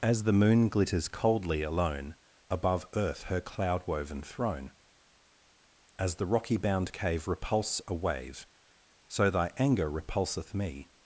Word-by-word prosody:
"As 115 -1 +3
the 110 0 +4
moon 110 +3 +7
glitters 95 -6 +2
coldly 90 -8 +1
alone, 75 -2 -2 0.3
Above 90 0 0
earth 105 -2 -1
her 90 -2 -2
cloud 90 0 -2
woven 75 -1 -4
throne, 65 -2 -4 1.3
As 95 -3 -1
the 100 - -2
rocky 115 +2 +1
bound 95 -4 0
cave 85 -3 -2
repulse 110 0 0
a 95 - -4
wave, 65 -6 -4 0.6
So 100 - +3
thy 85 -3 +1
anger 130 - +3
repulseth 80 +1 -3
me. 90 -9 -5
90 Hz, 135 wpm, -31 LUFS, 80-105 Hz, 1.3 s, moon